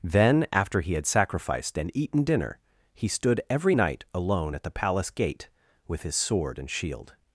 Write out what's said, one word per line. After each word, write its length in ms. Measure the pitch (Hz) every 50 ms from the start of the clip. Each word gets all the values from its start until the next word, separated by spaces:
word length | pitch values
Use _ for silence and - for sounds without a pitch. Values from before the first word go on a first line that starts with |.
| -
Then 420 | 87 82 101 107 117 139 160 165 -
after 300 | - 98 98 - - 98
he 120 | 78 92 87
had 120 | 76 73
sacrificed 720 | - - 110 98 - - 80 - - 69 62 - - _
and 140 | - 78 80 -
eaten 300 | 135 151 - - 147 143
dinner, 360 | 151 160 117 71 55 - _ _ _ _ _ _ _ _
he 140 | - -
stood 340 | 104 - - - 123 120 110 - _
every 260 | 123 147 170 190
night 320 | 185 127 101 80 69 - - _ -
alone 420 | 90 90 92 101 90 80 76 71
at 80 | 71
the 80 | - -
palace 400 | - - - 98 92 95 95 -
gate 380 | _ - 113 80 - _ - _ _ _ _ _ _ _ _ -
with 140 | 85 78
his 140 | - 80 73
sword 420 | - - - 113 95 78 67 62 71
and 120 | 69 69
shield. 460 | - - - 80 67 52 - - - _ _ _